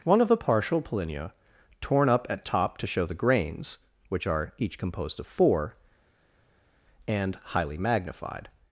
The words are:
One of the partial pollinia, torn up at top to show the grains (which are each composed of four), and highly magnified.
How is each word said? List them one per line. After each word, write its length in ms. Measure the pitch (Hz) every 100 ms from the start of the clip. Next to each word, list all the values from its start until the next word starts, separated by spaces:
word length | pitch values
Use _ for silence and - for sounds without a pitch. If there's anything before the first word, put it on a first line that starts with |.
One 160 | 165 214
of 100 | 226
the 80 | 233
partial 440 | - 110 - 165
pollinia, 500 | 147 110 82 73 80 _ _ _ _ _
torn 300 | - 139 139
up 160 | 120 -
at 180 | 98
top 340 | - 95 90 -
to 80 | -
show 180 | -
the 80 | 87
grains 640 | 85 120 127 78 80 - - _ _ _
(which 160 | 92
are 260 | 98 78 80 -
each 220 | 101 -
composed 400 | 92 87 73 -
of 80 | -
four), 480 | - 175 87 76 - _ _ _ _ _ _ _ _ _ _ _ _ -
and 280 | 104 95 92
highly 420 | - 90 78 76
magnified. 720 | 107 113 87 - - - - _ _